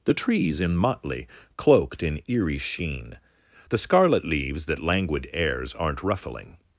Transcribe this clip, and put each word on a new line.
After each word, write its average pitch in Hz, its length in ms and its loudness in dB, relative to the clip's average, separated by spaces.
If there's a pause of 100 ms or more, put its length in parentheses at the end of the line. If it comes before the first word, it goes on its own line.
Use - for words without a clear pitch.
The - 80 4
trees 101 460 0
in 85 160 0
motley, 76 520 -2 (300)
cloaked - 440 4
in 76 260 -2
eerie 92 300 0
sheen, 65 640 -6 (500)
The 117 80 2
scarlet 180 460 4
leaves 73 420 -2
that 76 140 -2
languid 80 540 -2
airs 67 400 -2
aren't 76 280 -2
ruffling. 67 560 -6 (200)